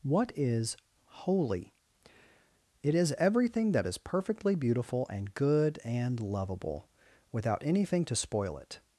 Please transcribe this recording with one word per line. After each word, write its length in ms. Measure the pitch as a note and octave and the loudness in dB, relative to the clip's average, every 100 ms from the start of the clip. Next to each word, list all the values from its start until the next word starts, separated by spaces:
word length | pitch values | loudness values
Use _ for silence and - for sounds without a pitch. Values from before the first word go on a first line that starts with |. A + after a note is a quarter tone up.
What 280 | C#3 E3 A#3+ | 0 0 0
is 420 | - C3 A2+ A2+ - _ _ | 0 0 2 -2 -6 _ _
"holy"? 680 | _ - - F#3+ C3 F#2 - _ _ _ - - - _ _ _ _ _ | _ -6 0 2 2 -2 -6 _ _ _ -20 -20 -20 _ _ _ _ _
It 140 | C#3+ E3 | 0 2
is 160 | E3+ C#3 | 2 4
everything 560 | F3 A#3 A#3+ A3+ A3 | 4 4 2 2 2
that 120 | D3 F2+ | 2 0
is 120 | - | -4
perfectly 580 | - F3+ F#3 G#3+ G3 F#3+ | -4 -2 -2 -2 0 2
beautiful 500 | B2 A#2+ A#2 B2 B2+ | 2 0 0 -4 -4
and 240 | G2+ G2+ | -6 -8
good 440 | - C#3 D3+ D3+ D3+ | 0 2 4 2 -2
and 380 | A#2 A#2+ B2 A#2+ | -4 -2 -2 -2
lovable, 680 | G#2 G2 F#2+ F#2 E2 D2 - _ _ _ _ | -2 -2 -4 -4 -6 -8 -12 _ _ _ _
without 280 | A#2 A2 G#2 C#3+ | -4 -2 -2 0
anything 400 | F#3+ G3 F3 E3 | 0 2 0 0
to 100 | A#2+ | -2
spoil 420 | - G#2+ G2 C#2 | -2 -2 -2 -6
it. 220 | - - _ | -12 -20 _